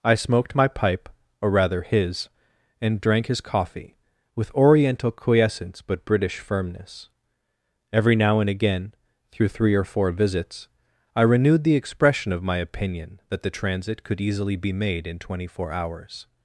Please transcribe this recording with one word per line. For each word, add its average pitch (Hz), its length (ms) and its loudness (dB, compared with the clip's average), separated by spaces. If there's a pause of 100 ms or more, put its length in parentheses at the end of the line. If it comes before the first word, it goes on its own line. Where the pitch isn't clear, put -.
I 117 120 4
smoked 120 400 0
my 135 120 4
pipe, - 420 -2 (320)
or 104 100 0
rather 92 320 2
his, 92 460 -2 (520)
and 110 180 -2
drank 110 280 0
his 127 160 -4
coffee, - 560 -6 (360)
with 110 200 -6
oriental 135 580 4
quiescence 110 680 0
but - 240 -6
British 98 340 0
firmness. 95 720 -8 (840)
Every 113 220 4
now 107 240 4
and 104 100 2
again, 98 460 -2 (380)
through 107 160 0
three 107 260 2
or 98 100 2
four 95 280 -2
visits, 92 560 -4 (480)
I 113 60 2
renewed 131 420 4
the 160 100 4
expression 139 580 0
of 87 120 -4
my 90 140 -2
opinion 90 720 -8
that 98 120 -6
the 101 80 -4
transit 92 540 -6
could 98 160 -4
easily 101 360 -2
be 95 160 -4
made 92 360 -4
in 85 100 -10
twenty 90 300 -10
four 85 260 -8
hours. 85 540 -10 (180)